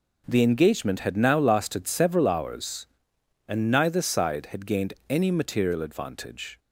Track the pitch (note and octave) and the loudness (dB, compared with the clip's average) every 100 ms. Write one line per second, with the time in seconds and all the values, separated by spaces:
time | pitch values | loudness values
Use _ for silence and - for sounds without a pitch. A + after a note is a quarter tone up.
0 | _ _ - B2 A#2+ A#2+ F3+ A#3 G#2 F#2 | _ _ 0 2 4 6 4 4 -2 -2
1 | G#2 F#2+ B2 D3+ C3+ G#2+ - G2 - - | -2 2 2 4 4 2 0 -8 -6 0
2 | F3 F3 A#2+ E2+ B1+ A#1+ - - - _ | 2 4 2 0 -4 -10 -10 -10 -14 _
3 | _ _ _ _ - G#2+ A2 C3 E3 F3 | _ _ _ _ -6 -2 2 2 2 0
4 | - - E2 D2+ - G2 G2+ G2+ F#2+ - | -2 0 0 -2 -8 -12 -2 -2 -2 -6
5 | _ C#3+ F#3 F3 - A2 F#2 E2+ D#2 - | _ 0 0 0 -2 0 0 0 -4 -8
6 | C2+ B1+ - A#1+ - - _ | -10 -10 -14 -12 -16 -16 _